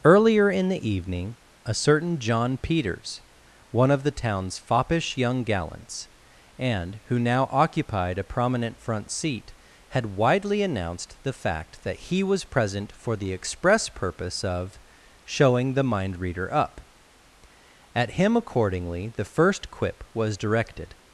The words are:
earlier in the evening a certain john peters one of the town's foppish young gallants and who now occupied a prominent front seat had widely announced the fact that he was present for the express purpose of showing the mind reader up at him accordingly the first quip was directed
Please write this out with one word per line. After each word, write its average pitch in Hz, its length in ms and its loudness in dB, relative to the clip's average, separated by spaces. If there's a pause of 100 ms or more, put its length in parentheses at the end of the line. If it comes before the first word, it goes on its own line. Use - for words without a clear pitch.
earlier 208 460 8
in 185 200 2
the 175 200 -2
evening 92 460 -2 (280)
a 110 120 -2
certain 156 420 2
john 117 400 0
peters 123 640 -4 (480)
one 127 220 4
of 139 100 2
the 143 100 0
town's 98 460 -4
foppish 143 580 -2
young 127 280 0
gallants 87 640 -6 (500)
and 107 480 -2
who 123 140 0
now 123 320 2
occupied 110 680 0
a 98 60 -4
prominent 120 560 -2
front 107 320 -6
seat 135 420 -6 (360)
had 110 280 -2
widely 202 460 2
announced 90 580 -4
the 135 120 -4
fact - 500 -6
that 95 140 -4
he 185 260 -2
was 190 220 0
present 101 520 -2
for 117 180 -4
the 98 160 -4
express 180 580 0
purpose - 540 -6
of 90 360 -4 (440)
showing 127 520 2
the 135 80 2
mind 95 360 -2
reader 92 320 -4
up - 300 -2 (1120)
at 117 200 -2
him 208 220 2
accordingly 92 720 -2
the 110 160 -6
first - 440 0
quip - 340 -6 (120)
was 110 200 0
directed 107 640 -2 (180)